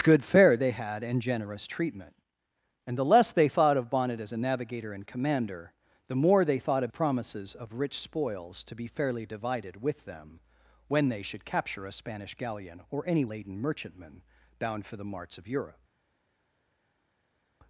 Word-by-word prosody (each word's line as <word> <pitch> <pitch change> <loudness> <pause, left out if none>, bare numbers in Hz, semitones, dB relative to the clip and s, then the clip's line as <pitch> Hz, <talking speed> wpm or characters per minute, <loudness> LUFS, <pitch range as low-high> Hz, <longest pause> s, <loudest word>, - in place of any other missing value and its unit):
Good 155 -4 +8
fare 185 -6 +9
they 130 +1 +2
had 105 0 -6
and 120 +1 -1
generous 105 -4 -4
treatment, 105 - -5 0.7
and 125 0 -4
the 135 - +1
less 235 - +8
they 160 -7 +6
thought 145 0 +5
of 120 -3 -3
Bonnet 125 -3 0
as 110 +1 -8
a - - -5
navigator 120 -3 -3
and 100 0 -12
commander, 120 - -3 0.3
the 130 - -6
more 185 +8 +6
they 145 -5 +2
thought 135 +2 0
of 120 - -3
promises 115 -7 -3
of 115 -3 -14
rich 140 +2 -3
spoils 95 - -5
to 115 - -13
be 120 0 -8
fairly 125 -4 -3
divided 110 -3 -6
with 150 +2 -3
them 80 +1 -16 0.5
when 145 -1 +3
they 105 -5 -4
should - - -9
capture 95 -1 -3
a 100 - -11
Spanish 105 -2 -9
galleon 100 -8 -9
or 145 +5 -5
any 160 -5 +3
laden 105 -4 -9
merchantman 95 - -7 0.4
bound 110 - -4
for 115 - -12
the 100 - -12
marts 95 -4 -9
of - - -19
Europe. - - -5
120 Hz, 175 wpm, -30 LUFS, 105-135 Hz, 0.7 s, fare